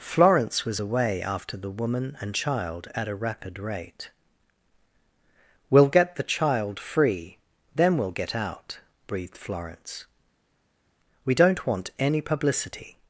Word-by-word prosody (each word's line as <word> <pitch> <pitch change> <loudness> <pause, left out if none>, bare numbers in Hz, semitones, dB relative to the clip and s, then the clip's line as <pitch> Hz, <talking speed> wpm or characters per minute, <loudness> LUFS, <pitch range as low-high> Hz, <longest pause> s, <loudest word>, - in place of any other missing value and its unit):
Florence 170 - +4
was 110 -2 -3
away 105 -2 -1
after 95 +1 -5
the 100 +1 -8
woman 120 +7 -4
and 105 +1 -6
child 100 - -3
at 115 -3 -3
a 100 - -4
rapid 100 -3 -7
rate. 100 -4 -9 1.6
"We'll 140 +1 +9
get 175 +3 +5
the - - -3
child 115 - 0
free. 95 - 0 0.4
Then 175 +1 +4
we'll 95 - -3
get - - -4
out," - - -6 0.3
breathed 90 -3 -7
Florence. 85 -1 -9 1.2
"We 130 - +2
don't 175 -1 +5
want 95 -7 -2
any 145 +3 +2
publicity." 145 -3 -2
115 Hz, 130 wpm, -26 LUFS, 100-145 Hz, 1.6 s, We'll